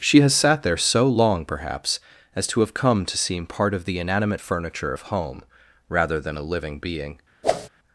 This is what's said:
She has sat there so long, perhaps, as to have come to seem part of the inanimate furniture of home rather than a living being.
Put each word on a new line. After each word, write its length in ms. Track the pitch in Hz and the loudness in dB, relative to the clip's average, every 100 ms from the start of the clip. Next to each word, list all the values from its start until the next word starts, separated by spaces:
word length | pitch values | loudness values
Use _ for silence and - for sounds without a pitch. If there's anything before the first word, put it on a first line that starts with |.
She 200 | - 147 | 8 6
has 120 | 143 | 6
sat 300 | - 147 151 | 4 4 2
there 140 | - 82 | 0 0
so 300 | - 117 135 | 2 4 4
long, 380 | 117 113 90 | 4 2 2
perhaps, 540 | 78 73 76 67 - - _ - _ | -4 -8 -6 -6 -4 -6 _ -20 _
as 120 | - - | -6 -2
to 140 | 120 | 0
have 120 | 107 | 0
come 320 | - 131 107 | 2 2 2
to 140 | 87 - | 0 -4
seem 260 | - 90 | -4 -4
part 300 | 85 - 101 | -8 -2 0
of 100 | 98 | 0
the 140 | 85 87 | -4 -4
inanimate 420 | 87 98 104 95 | 0 0 0 -2
furniture 540 | - 87 82 - 73 | -4 -4 -4 -6 -6
of 100 | 71 | -6
home 420 | - 101 76 64 - _ _ _ _ | -6 -6 -6 -10 -18 _ _ _ _
rather 300 | 87 82 78 | 0 0 -2
than 180 | 76 76 | -4 -8
a 60 | |
living 340 | 76 85 78 73 | -4 -4 -6 -8
being. 420 | 87 80 73 73 _ _ - - - _ _ | -8 -6 -8 -12 _ _ -2 -2 -10 _ _